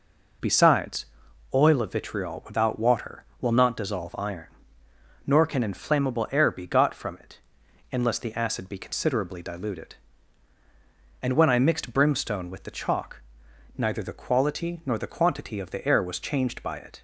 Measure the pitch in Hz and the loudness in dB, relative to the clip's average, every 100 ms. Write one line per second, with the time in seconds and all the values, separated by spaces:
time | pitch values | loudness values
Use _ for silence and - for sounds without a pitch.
0 | _ _ _ _ 107 - 170 117 87 - | _ _ _ _ -2 6 6 6 0 -10
1 | - - - - - 131 151 143 107 110 | -14 -20 -20 -20 -2 4 6 4 0 -4
2 | - 104 87 82 - 113 110 110 113 113 | -4 -4 -4 -6 -6 0 0 2 2 2
3 | - - _ _ 123 117 127 117 101 98 | -2 -16 _ _ 0 4 4 2 -4 -4
4 | 85 - 104 90 85 - _ - - _ | -6 -6 -6 -6 -12 -20 _ -20 -20 _
5 | - - - 147 160 135 110 95 - 147 | -20 -12 2 2 4 0 -2 -4 0 0
6 | 139 120 - 143 143 92 90 131 139 - | 2 -2 -2 2 0 0 0 2 2 0
7 | 95 87 - - _ _ _ _ _ 123 | -10 -10 -20 -20 _ _ _ _ _ 0
8 | 120 104 117 117 117 - 95 95 - - | 0 0 -6 -4 -4 -4 -8 -12 -10 -4
9 | 160 123 87 90 87 87 104 87 82 - | -2 -2 -4 -8 -8 -6 -6 -8 -12 -20
10 | _ _ _ _ _ _ _ _ _ _ | _ _ _ _ _ _ _ _ _ _
11 | - _ 123 127 156 123 143 160 - 135 | -20 _ 0 4 4 6 4 2 -2 2
12 | 147 135 - 101 90 92 - - - 123 | 2 2 -2 -4 -4 -8 -10 -6 -2 -2
13 | - - - - - - - - 113 107 | -4 -18 -20 -20 -20 -20 -16 -4 -2 -2
14 | 98 - - 127 143 147 170 175 - 110 | -6 -10 0 2 2 -2 -6 -6 -4 -2
15 | - - 170 - - 104 90 98 139 127 | -4 0 0 0 -6 -6 -6 -4 2 2
16 | 90 90 - 139 127 - - 76 - - | 2 -6 -4 -2 -2 -4 -8 -8 -12 -20